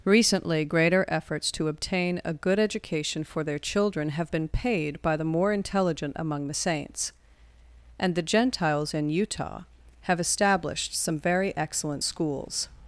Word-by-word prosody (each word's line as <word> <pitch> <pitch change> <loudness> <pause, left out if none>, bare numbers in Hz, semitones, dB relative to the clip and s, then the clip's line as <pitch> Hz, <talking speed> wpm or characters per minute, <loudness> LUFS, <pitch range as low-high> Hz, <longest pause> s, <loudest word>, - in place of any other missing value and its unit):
Recently 195 -6 +5
greater 170 +4 +4
efforts 155 -1 -1
to 160 - -2
obtain 180 +3 -1
a 165 - -2
good 185 +5 +1
education 185 -8 -1
for 160 +1 -5
their 150 -1 -3
children 195 -4 0
have 160 +2 -4
been 160 -2 -1
paid 160 - -2
by 160 -2 +2
the 160 - -4
more 170 +6 +2
intelligent 185 -8 -1
among 145 -3 -4
the 150 - -6
Saints, 155 -1 -2 0.9
and 180 -2 +1
the 175 - +1
Gentiles 160 - +2
in 150 -2 -1
Utah 185 +8 -2 0.4
have 180 -1 +1
established 195 +2 +2
some 165 -3 +1
very 180 +5 +1
excellent 150 -2 -2
schools. 150 -5 -2
165 Hz, 150 wpm, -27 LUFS, 155-190 Hz, 0.9 s, Recently